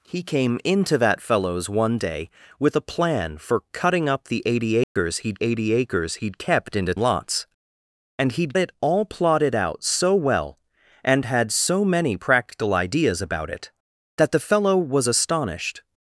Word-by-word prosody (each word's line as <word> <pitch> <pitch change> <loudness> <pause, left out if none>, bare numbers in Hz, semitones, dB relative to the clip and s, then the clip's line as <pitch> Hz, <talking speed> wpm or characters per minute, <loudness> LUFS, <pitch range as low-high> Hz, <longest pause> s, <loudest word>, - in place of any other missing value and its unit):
He 175 0 -7
came 130 -8 0
into 180 -4 +2
that 115 -6 +2
fellow's 90 -2 -1
one 110 +3 +1
day - - -5 0.3
with 150 +2 +2
a 150 - +2
plan 150 - -2
for - - -2
cutting 180 -4 +1
up 135 0 -2
the 115 - -3
eighty 115 -1 0
acres 85 -9 0
he'd 110 -4 -7
eighty 115 -1 0
acres 115 -9 -1
he'd 105 -4 -8
kept - - -1
into 90 -3 -1
lots; - - 0 0.7
and 130 -1 +1
he'd 165 -1 -3
it 180 -2 +1
all 180 +9 +2
plotted 155 - +1
out 110 - -2
so 185 +2 +3
well, 120 - 0 0.4
and 135 0 +3
had 120 -3 0
so 180 - +3
many 170 -6 +1
practical 110 -4 +1
ideas 90 -1 +1
about - - -5
it, - - -10 0.5
that 155 -1 +4
the 160 - +1
fellow 200 -2 +3
was 140 -7 +1
astonished. 165 - 0
130 Hz, 165 wpm, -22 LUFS, 110-170 Hz, 0.7 s, that